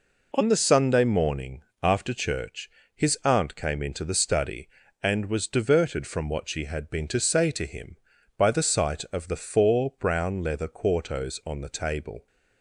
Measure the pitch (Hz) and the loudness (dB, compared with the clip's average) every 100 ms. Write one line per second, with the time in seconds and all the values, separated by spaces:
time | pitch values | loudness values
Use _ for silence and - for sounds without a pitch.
0 | _ _ _ - 220 208 - 135 135 123 | _ _ _ 0 2 2 6 4 6 4
1 | 123 98 78 69 65 65 _ _ 85 98 | 4 4 2 0 -8 -12 _ _ 2 2
2 | - 123 - 65 60 - - _ _ _ | -2 -4 -2 -2 -4 -12 -18 _ _ _
3 | 151 - 139 120 78 - 78 76 71 - | -2 0 2 2 2 -4 -4 -2 -4 -4
4 | 80 - - 78 69 58 - _ _ _ | -4 -2 0 0 0 -8 -14 _ _ _
5 | 98 104 101 110 - 127 113 151 165 80 | 0 0 0 -2 0 -2 4 4 4 -4
6 | 71 87 76 78 - 80 69 78 73 80 | -6 -4 -2 -4 -4 -8 -6 -6 -4 -6
7 | 76 123 - 160 165 - 78 64 50 - | -2 -2 0 0 0 -2 -8 -8 -14 -20
8 | _ _ _ - 101 139 - - 76 76 | _ _ _ 2 4 4 0 2 0 -2
9 | - 92 87 85 - 110 104 120 135 _ | -6 -8 -4 -8 0 4 6 4 0 _
10 | 95 85 87 95 82 76 82 - 104 87 | -2 0 0 -2 -2 -4 -6 -2 0 0
11 | - 69 65 - - 73 69 - 80 76 | -2 -6 -6 -8 -8 -8 -8 -6 -4 -4
12 | 71 53 _ _ _ _ | -6 -14 _ _ _ _